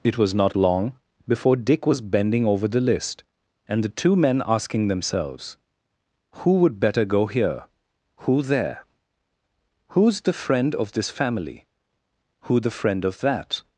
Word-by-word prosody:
It 115 Hz, 0 st, +1 dB
was 105 Hz, -4 st, +2 dB
not 100 Hz, -1 st, +2 dB
long 95 Hz, +5 st, +2 dB, 0.3 s
before 125 Hz, +2 st, +3 dB
Dick 145 Hz, +6 st, +1 dB
was 145 Hz, -3 st, +2 dB
bending 105 Hz, +3 st, +1 dB
over 100 Hz, +1 st, +2 dB
the 125 Hz, +4 st, 0 dB
list; 125 Hz, -2 st, -1 dB, 0.4 s
and 110 Hz, +2 st, -1 dB
the 110 Hz, -, -2 dB
two 175 Hz, -, +2 dB
men 135 Hz, -7 st, +3 dB
asking 110 Hz, -1 st, 0 dB
themselves 90 Hz, -8 st, -4 dB, 0.8 s
who 185 Hz, +1 st, +3 dB
would 170 Hz, -, +3 dB
better 110 Hz, +2 st, +2 dB
go 100 Hz, +1 st, +1 dB
here, 105 Hz, -, -1 dB, 0.5 s
who 135 Hz, +3 st, +1 dB
there, 135 Hz, -2 st, -2 dB, 1.0 s
who's 210 Hz, +2 st, +3 dB
the 185 Hz, -, 0 dB
friend 135 Hz, -1 st, 0 dB
of 110 Hz, -1 st, -4 dB
this 110 Hz, -3 st, -2 dB
family, 120 Hz, -6 st, -4 dB, 0.8 s
who 120 Hz, -, +2 dB
the 120 Hz, 0 st, -2 dB
friend 100 Hz, -4 st, -2 dB
of 95 Hz, 0 st, -3 dB
that? -, -, -2 dB
115 Hz, 150 wpm, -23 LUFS, 105-135 Hz, 1.0 s, before